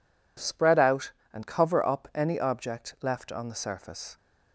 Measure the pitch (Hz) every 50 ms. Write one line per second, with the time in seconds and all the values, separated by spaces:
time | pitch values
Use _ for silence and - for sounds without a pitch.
0 | _ _ _ _ _ _ _ - - - - _ 160 160 165 160 135 131 135 135
1 | - - _ _ _ _ - - 110 - - - 165 160 180 147 - - 139 -
2 | - - _ 151 151 147 131 - - 135 123 120 - 127 117 117 _ - - _
3 | - 131 127 123 - - - 98 120 117 110 - - 107 98 92 - - 85 -
4 | - - - _ _ _ _ _ _ _